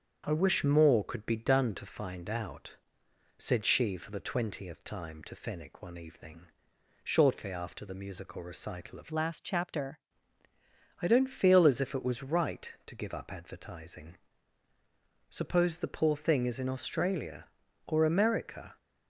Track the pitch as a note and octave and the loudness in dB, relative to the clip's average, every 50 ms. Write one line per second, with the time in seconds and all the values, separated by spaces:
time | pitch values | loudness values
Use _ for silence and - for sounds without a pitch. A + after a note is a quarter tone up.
0 | _ _ _ _ - D#3 D#3 D#3 F#3 F#3+ - - - C#3+ C#3+ D3+ D#3 D3 B2+ A2 | _ _ _ _ -4 -2 0 2 2 2 2 2 2 4 6 8 8 8 6 6
1 | G2 - - G#2+ - - A2+ A2 A2+ - C3+ C3+ C3 A#2 G2 - G2+ - - - | 2 0 -6 -6 -2 -2 -2 0 2 2 4 4 4 0 -2 -4 -10 -12 -10 -8
2 | G#2+ F#2 F#2 F2+ F2 G2 A2 A#2 A2 E2 C2+ - _ - - _ _ _ _ _ | -6 -6 -6 -6 -6 -4 -4 -4 -4 -6 -8 -12 _ -18 -20 _ _ _ _ _
3 | _ _ _ _ _ _ _ _ - - C3 A2 G#2+ - - - A#2+ G#2+ F#2+ F2 | _ _ _ _ _ _ _ _ 0 0 0 2 2 2 2 2 2 0 0 -6
4 | - - G2+ G2 - - - C3 A#2 G#2+ F#2+ - G2+ F2+ E2 - _ - A2 F#2+ | -8 -8 -8 -6 -6 -2 -2 0 0 0 -4 -8 -10 -10 -12 -12 _ -8 -8 -6
5 | E2+ D#2+ D#2 D#2 D#2 - - - - A#2 G2 E2+ D#2 C#2+ - - - F2+ F2 F2 | -6 -8 -10 -12 -12 -14 -14 -10 -8 -8 -8 -8 -10 -14 -14 -14 -12 -10 -10 -10
6 | E2 E2 - - - D#2+ D#2+ D#2+ E2+ - _ _ _ _ _ _ _ _ _ _ | -12 -12 -14 -16 -18 -16 -16 -16 -20 -20 _ _ _ _ _ _ _ _ _ _
7 | _ - - - D3+ C3+ - - - G2+ F#2 F2 F2 F2 - - A2 G2 F#2+ F#2+ | _ 0 4 6 6 6 4 2 -8 -6 -6 -6 -6 -8 -8 -12 -10 -8 -8 -6
8 | G2 G2 F#2+ - F#2+ - - F#2+ E2+ F2 F2 - - G#2+ F#2 F2+ - - - - | -6 -8 -8 -8 -10 -10 -10 -10 -10 -8 -8 -8 -6 -6 -8 -8 -10 -12 -14 -14
9 | - - D#3 D#3 D#3 E3 D#3+ - _ - G3 F3 F3 _ - D#3 C#3 C3+ D3+ _ | -10 -6 -4 -2 -2 -4 -6 -6 _ -4 -2 -2 -4 _ -4 -6 -6 -6 -10 _
10 | _ _ _ _ _ _ _ _ _ _ _ _ _ _ _ _ _ _ _ _ | _ _ _ _ _ _ _ _ _ _ _ _ _ _ _ _ _ _ _ _
11 | - F3 A3 C4 C4 C4 - - - F#3 F#3 F#3 E3+ D3+ B2 A#2+ C3+ - - C3 | 2 4 4 4 4 2 0 4 6 8 10 10 10 8 6 6 -2 -2 -2 -2
12 | - B2 B2 - C3+ C3 D#3 F3 D#3+ A2 F2+ - - - - _ _ - A#2+ G#2 | 0 0 -2 -2 -4 -2 0 0 0 0 -4 -6 -12 -16 -16 _ _ -14 -8 -8
13 | A2 F#2 - D2+ - - G2 F2 E2+ - - F2 - - F#2 D#2+ D#2+ D#2+ - - | -6 -6 -6 -8 -8 -8 -10 -10 -10 -12 -14 -12 -10 -10 -10 -10 -10 -10 -10 -10
14 | D#2 D#2+ F2+ _ _ _ _ _ _ _ _ _ _ _ _ _ _ _ _ _ | -12 -14 -16 _ _ _ _ _ _ _ _ _ _ _ _ _ _ _ _ _
15 | _ _ _ _ _ _ - - D3+ - - F3+ F3 F3 D#3+ - - - - - | _ _ _ _ _ _ -6 -6 -6 0 2 2 2 2 0 -4 -6 -6 0 2
16 | D#3+ D#3 D3+ - - - D3+ C3 B2 B2 A2+ B2+ B2+ C3 C3 C3 - - - E3 | 2 2 2 2 2 2 2 2 2 0 -2 -2 -2 -2 -2 -4 -6 -4 -2 0
17 | E3+ F#3+ G3 D3+ G2+ D#2 D2+ D#2 - _ _ _ _ _ _ _ _ - D#3 D#3 | 0 0 0 -2 -4 -6 -10 -12 -16 _ _ _ _ _ _ _ _ -2 2 2
18 | D#3+ D#3 E3 F#3 G#3+ A3+ A3+ D3+ - - - - D2 - - _ _ _ _ _ | 4 4 4 4 2 2 2 -2 -4 -6 -12 -12 -12 -14 -18 _ _ _ _ _
19 | _ | _